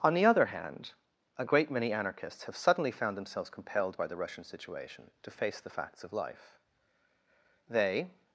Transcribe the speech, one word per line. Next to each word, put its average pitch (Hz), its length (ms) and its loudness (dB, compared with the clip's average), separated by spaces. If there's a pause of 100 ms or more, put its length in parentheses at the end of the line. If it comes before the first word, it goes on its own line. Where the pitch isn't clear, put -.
On 160 120 6
the 185 100 6
other 202 220 8
hand, 85 460 -10 (440)
a 131 80 -2
great 143 240 4
many 117 240 0
Anarchists 98 520 -4
have - 120 -10
suddenly 175 320 4
found 107 260 -2
themselves 98 360 -6
compelled 98 480 -2
by 85 100 -2
the 87 80 -8
Russian 87 300 -8
situation - 680 -12 (120)
to 104 80 -12
face - 280 -4
the - 100 -16
facts - 360 -10
of 87 80 -12
life. 80 440 -8 (1120)
They 113 420 2 (240)